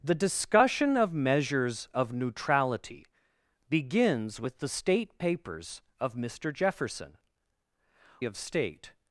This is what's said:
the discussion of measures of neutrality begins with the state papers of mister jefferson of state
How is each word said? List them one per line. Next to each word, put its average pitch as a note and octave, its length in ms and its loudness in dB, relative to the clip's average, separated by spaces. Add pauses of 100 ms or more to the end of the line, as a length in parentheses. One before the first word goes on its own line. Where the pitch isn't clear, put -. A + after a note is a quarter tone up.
the D#3+ 120 2
discussion B3+ 800 2
of G#3+ 160 2
measures C3+ 800 2
of B2 180 0
neutrality B2 920 -2 (640)
begins C#3 680 0
with B2 180 -6
the D3 100 -6
state - 520 -2
papers C3 640 -6 (160)
of B2 160 -2
mister A#2+ 360 -6
jefferson C3+ 680 -4 (1080)
of A2 120 -6
state - 580 -6 (160)